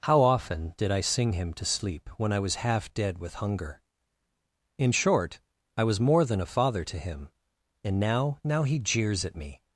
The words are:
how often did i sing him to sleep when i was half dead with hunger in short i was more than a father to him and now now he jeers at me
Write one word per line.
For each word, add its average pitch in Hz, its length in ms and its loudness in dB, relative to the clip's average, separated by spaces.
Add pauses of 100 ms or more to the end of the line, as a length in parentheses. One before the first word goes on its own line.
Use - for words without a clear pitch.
how 151 160 6
often 90 560 2
did 104 120 0
i 98 120 2
sing 117 320 0
him 87 200 -4
to - 100 -10
sleep - 540 -4
when 107 160 0
i 101 60 2
was 98 260 -2
half 113 300 0
dead 98 240 -2
with 85 160 -10
hunger 92 480 -4 (960)
in 127 120 4
short 117 500 0 (360)
i 113 60 2
was 110 160 2
more 151 260 4
than 110 160 0
a 87 60 -4
father 120 380 0
to - 120 -8
him 73 320 -8 (540)
and 98 160 0
now 123 440 0
now 151 200 0
he 143 160 0
jeers 107 460 0
at 87 100 -8
me 73 260 -10 (140)